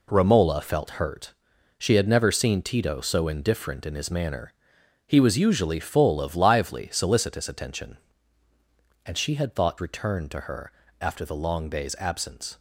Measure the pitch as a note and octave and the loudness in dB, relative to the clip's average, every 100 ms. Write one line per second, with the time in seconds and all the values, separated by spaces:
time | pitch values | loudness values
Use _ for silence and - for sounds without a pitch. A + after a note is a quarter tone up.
0 | - G2+ F#2 A2+ E2+ D2 - D#2 - - | 2 4 6 6 6 0 -4 -6 -6 -6
1 | D#2 - - _ _ _ _ _ - G#2 | -6 -6 -18 _ _ _ _ _ 4 4
2 | G2 A#2 A2 - A#2 G2 - A#2+ F#2 C#2 | 6 4 4 2 0 0 -2 -4 -2 -6
3 | - F2+ D#2+ D2+ D2 A2 - C2+ D#2+ D2 | -2 0 0 -2 -2 -2 -4 -8 -8 -8
4 | D2 F2 E2 C2+ - _ _ _ _ _ | -6 -4 -4 -6 -12 _ _ _ _ _
5 | _ D3 B2 G2+ G#3+ D#3+ D#2+ D#2+ - D3 | _ 4 6 4 2 2 0 -4 0 4
6 | C#3 D2 C#2+ E2+ F#2+ A#2 F#2+ B1 - - | 4 2 -4 4 6 6 2 -8 -8 -4
7 | F2+ A2+ - - - D2 C#2 - - - | 0 0 0 -8 -10 -10 -10 -10 -14 -18
8 | _ _ _ _ _ _ _ _ _ _ | _ _ _ _ _ _ _ _ _ _
9 | - - - D3 C3+ - F2 - F2 - | -10 -6 -4 -2 -2 2 0 0 -10 -6
10 | A2 F#2+ D2+ C#2 - C#2+ - _ _ _ | -4 -4 -4 -10 -10 -12 -12 _ _ _
11 | F2 - E2+ D2+ E2 E2 D#2 D2+ C#2 - | -6 -6 -8 -4 -2 -2 -4 -6 -6 -6
12 | F#2 E2 - B1+ - - | -6 -4 -10 -10 -16 -14